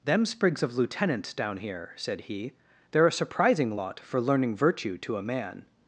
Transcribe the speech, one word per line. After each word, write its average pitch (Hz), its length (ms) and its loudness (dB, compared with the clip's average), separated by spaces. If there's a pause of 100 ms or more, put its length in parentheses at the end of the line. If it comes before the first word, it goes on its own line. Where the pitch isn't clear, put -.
"Them 196 200 4
sprigs 180 380 0
of 120 140 -2
lieutenants 123 560 0
down 104 240 -4
here," 92 380 -8
said 104 260 -6
he, 107 320 -8 (380)
"they're 160 160 6
a 156 40 6
surprising 160 680 2
lot 98 240 -6
for - 220 -2
learning 127 340 2
virtue 110 440 0
to 113 180 -4
a 98 60 -4
man. 104 420 -8 (220)